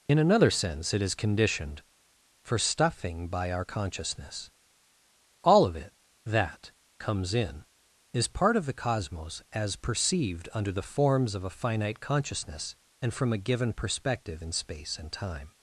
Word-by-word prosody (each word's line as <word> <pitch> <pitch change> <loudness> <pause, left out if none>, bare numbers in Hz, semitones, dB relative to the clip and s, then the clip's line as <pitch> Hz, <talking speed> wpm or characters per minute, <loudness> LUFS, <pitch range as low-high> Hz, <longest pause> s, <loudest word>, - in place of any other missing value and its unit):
In 145 - +5
another 180 +9 +7
sense 85 0 0
it 105 - +1
is 95 -2 +1
conditioned' 95 -9 0 0.6
for - - -1
stuffing 85 - +1
by 90 0 -3
our 90 0 -2
consciousness. 95 0 -6 0.9
All - - +10
of 90 - 0
it 80 - -12 0.3
that'' - - -1 0.3
comes 100 -1 -2
in" 120 -3 -2 0.5
is 115 -2 +2
part 205 +6 +3
of 205 - 0
the 130 - -3
cosmos 90 -10 -4
as 105 -4 -2
perceived 110 - 0
under 100 -2 -1
the 100 +1 -3
forms 135 -2 +2
of 100 - -6
a 95 - -6
finite 110 -2 -2
consciousness 140 - -3 0.2
and 120 -3 -2
from 130 -1 0
a 110 - +1
given 120 +3 0
perspective 80 -4 -3
in 80 0 -10
space 75 -3 -4
and 80 0 -14
time. 85 -7 -8
105 Hz, 155 wpm, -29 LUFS, 85-120 Hz, 0.9 s, All